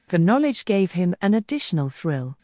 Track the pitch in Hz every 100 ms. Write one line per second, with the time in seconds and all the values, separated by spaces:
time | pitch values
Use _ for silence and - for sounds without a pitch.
0 | _ 175 170 254 302 254 - 196 190 175
1 | 180 - 202 220 214 - - 160 139 -
2 | 165 139 127 -